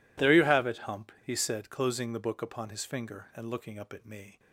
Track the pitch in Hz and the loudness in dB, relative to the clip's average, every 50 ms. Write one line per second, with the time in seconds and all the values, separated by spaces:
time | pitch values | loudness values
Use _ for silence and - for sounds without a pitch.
0 | _ _ _ - 135 139 151 170 156 147 147 135 123 123 113 - - - 104 101 | _ _ _ 4 6 8 8 8 8 8 6 6 4 0 -4 -4 -8 -8 -8 -8
1 | 107 - - _ _ - 123 - - - 117 107 107 - - - 135 127 120 123 | -10 -18 -20 _ _ -6 -2 -2 -2 -2 -2 -4 -6 -10 -4 0 0 0 0 0
2 | 123 117 117 113 110 117 110 - - - - 120 113 107 107 104 - - - 127 | -4 -4 -4 -2 -2 -4 -4 -4 -8 -8 -8 -10 -10 -8 -8 -10 -8 -6 -6 -8
3 | 117 107 101 98 101 - - - 113 117 123 123 - 117 107 104 101 _ 101 95 | -8 -8 -10 -14 -14 -14 -14 -10 -8 -6 -6 -6 -8 -10 -12 -12 -12 _ -12 -16
4 | _ 101 107 101 98 101 98 _ _ _ | _ -14 -14 -14 -16 -18 -20 _ _ _